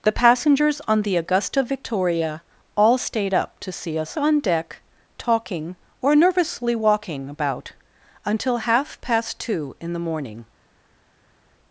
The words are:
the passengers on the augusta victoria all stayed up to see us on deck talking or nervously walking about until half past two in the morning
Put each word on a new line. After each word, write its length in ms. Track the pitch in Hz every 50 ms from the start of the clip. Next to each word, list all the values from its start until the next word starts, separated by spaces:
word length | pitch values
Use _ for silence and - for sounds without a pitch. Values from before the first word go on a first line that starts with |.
| -
the 80 | 214
passengers 680 | 208 - 247 240 247 254 - 302 285 254 294 302 294 - -
on 160 | - 220 214 196
the 120 | 202 185
augusta 460 | 170 165 - 180 196 208 - - 277
victoria 800 | 262 233 277 269 - - 240 190 185 180 170 165 160 156 151 160 _ _ _ _ _ _ _
all 220 | - 208 226 247
stayed 360 | 247 - - - 226 202 190 190
up 260 | 170 - - _ _
to 120 | - 190
see 280 | 180 - - 170 156 156
us 180 | 156 - -
on 240 | 302 277 311 302 294
deck 400 | 294 202 170 160 165 _ - - _ _ _ _ _ _ _
talking 600 | - - 240 226 226 226 - 196 160 151 170 185 _ _ _ _ _
or 140 | - 277 302
nervously 600 | 294 330 370 359 370 320 - - - 240 240 240
walking 540 | 226 220 214 208 208 - - 156 135 135 135
about 440 | 143 - 147 143 127 139 - - - _ _ _ _ _ _ _ _ - _
until 340 | 208 214 208 - 262 240 233
half 420 | - 240 226 254 285 - - _
past 380 | - - 233 226 226 - - _
two 380 | - - 214 170 147 135 - _
in 120 | 165 170
the 60 | 175 170
morning 480 | 170 165 160 156 143 113 107 113 117 _ _ _ _ _ _ _ _ _ _ _ _ _ _ _ _ _ _ _ _ _ _ _ _ _